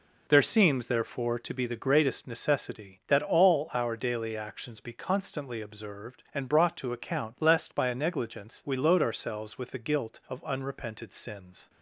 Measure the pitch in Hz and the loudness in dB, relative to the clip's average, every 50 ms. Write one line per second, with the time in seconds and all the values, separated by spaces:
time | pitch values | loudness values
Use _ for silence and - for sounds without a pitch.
0 | _ _ _ _ _ _ 151 143 131 - - 226 202 165 139 127 117 - 123 117 | _ _ _ _ _ _ 6 6 8 6 6 6 6 6 4 2 -2 0 0 -2
1 | 113 - - - 120 120 117 117 - - 131 123 127 113 120 110 - 135 139 156 | -2 -2 -4 -4 -2 -2 -2 -2 -4 -6 -4 -4 -2 -2 -4 -4 0 4 4 4
2 | 151 135 - - - 131 117 - - - 147 135 - - 113 - 104 95 95 _ | 4 4 0 -2 -4 -2 -2 0 2 2 2 0 0 -8 -8 -10 -14 -18 -20 _
3 | _ - 143 147 147 - 185 165 185 190 170 143 156 165 - 123 120 120 117 110 | _ 2 2 2 2 2 4 6 6 6 6 4 0 -2 -2 -2 0 -2 -2 -2
4 | 135 123 123 117 113 113 110 107 107 107 - - - 123 113 - _ 120 117 - | -2 -2 -2 -2 -2 -4 -4 -6 -6 -8 -10 -10 -10 -10 -12 -12 _ -12 -12 -10
5 | - - 190 202 185 - - 151 143 135 123 113 107 104 107 101 107 104 101 101 | -2 -2 0 0 0 -4 -6 -6 -6 -4 -6 -6 -6 -8 -10 -10 -10 -10 -10 -10
6 | 104 123 - _ _ _ - 143 135 123 151 151 175 170 - - - 123 120 - | -12 -14 -14 _ _ _ -6 -6 -2 2 4 4 4 4 0 -4 -4 -4 -4 -6
7 | - - 175 151 117 110 120 _ 156 156 165 165 - - _ 147 131 127 120 127 | -4 -4 -4 -4 -4 -6 -6 _ 4 4 4 4 2 -2 _ -2 -2 0 0 -2
8 | 147 175 170 151 117 110 - 110 101 110 - - - 143 135 127 135 156 180 180 | -2 -2 0 -2 -4 -4 -6 -12 -12 -10 -12 -10 -4 -4 -2 2 4 4 4 4
9 | 147 117 107 - - 120 107 107 110 107 - - 127 - - 117 110 147 151 147 | 4 2 0 -2 -2 -2 -4 -6 -8 -8 -8 -8 -8 -6 -8 -8 -2 0 0 0
10 | 120 110 - - _ - 131 - - - 139 135 135 135 131 - - 117 110 - | 0 -4 -10 -16 _ -10 -10 -8 -4 -4 -4 -4 -4 -6 -8 -6 -8 -8 -8 -8
11 | 117 98 - - - 120 107 101 92 90 90 - - _ _ _ | -10 -6 -2 -2 -2 -2 -6 -10 -12 -16 -16 -16 -18 _ _ _